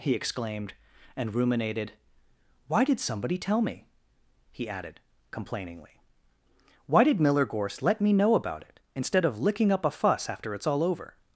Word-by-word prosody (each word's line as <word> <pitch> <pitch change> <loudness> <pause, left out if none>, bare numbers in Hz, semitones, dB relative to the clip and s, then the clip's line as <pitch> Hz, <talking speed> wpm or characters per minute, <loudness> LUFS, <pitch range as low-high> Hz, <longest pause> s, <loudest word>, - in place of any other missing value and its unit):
he 135 -5 +1
exclaimed, 105 -4 -5 0.4
and 115 -4 -5
ruminated. 115 -3 -1 0.7
"Why 230 - +4
did 270 -2 +2
somebody 115 - -2
tell 210 +5 0
me?" 220 - -4 0.6
he - - -7
added, - - -9 0.3
complainingly. 85 -2 -10 0.8
"Why 225 - +7
did 280 - +3
Miller 145 -1 +4
Gorse 100 -4 -5
let 215 0 +2
me 210 0 +4
know 205 +3 +5
about 75 - -3
it, - - -29 0.2
instead 165 +8 +1
of 120 -10 -1
licking 205 - +2
up 190 -4 +1
a 150 - +3
fuss - - +1
after 110 - -6
it's 100 +6 -7
all 145 +1 +1
over?"... 180 0 -3
145 Hz, 165 wpm, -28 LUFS, -, 0.8 s, Why